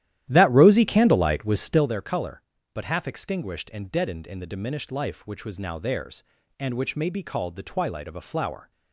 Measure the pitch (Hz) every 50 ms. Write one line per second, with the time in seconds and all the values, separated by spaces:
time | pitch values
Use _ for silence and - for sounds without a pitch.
0 | _ _ _ _ _ - 127 165 196 143 120 131 156 208 202 226 226 - - 208
1 | 240 220 139 92 85 78 78 73 - 107 107 - - - - 156 147 120 113 101
2 | - - - 175 113 76 60 - _ _ _ _ _ _ _ 117 - - 160 175
3 | - 139 - - - - 196 185 131 95 87 80 - - - 104 101 92 - 165
4 | 185 120 87 82 78 - 98 92 90 82 98 95 101 123 147 147 - - 131 139
5 | 143 101 85 - - - 104 - - 117 92 87 101 87 85 80 82 123 131 87
6 | 69 64 - - _ _ _ _ _ _ _ _ 139 131 120 120 131 - - 147
7 | 156 180 170 202 175 - - 120 92 87 87 95 - - - 185 175 127 85 76
8 | 76 85 80 87 - - - 160 131 87 67 - - _ _ _ _ _